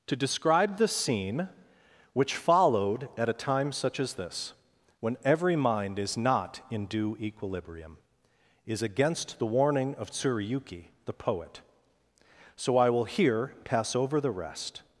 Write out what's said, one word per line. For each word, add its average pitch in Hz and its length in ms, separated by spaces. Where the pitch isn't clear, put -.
To 143 80
describe 165 600
the 220 100
scene 123 600
which 135 220
followed 127 800
at 117 120
a 113 40
time 139 380
such - 280
as 131 160
this, - 380
when 117 240
every 165 320
mind 107 420
is 101 200
not 113 520
in 104 160
due 107 340
equilibrium, 82 760
is 107 160
against 135 580
the 120 60
warning 135 500
of 110 160
Tsurayuki, 110 760
the - 80
poet, - 480
so 123 220
I 123 120
will 120 160
here 127 580
pass - 320
over 135 260
the 139 100
rest. 85 520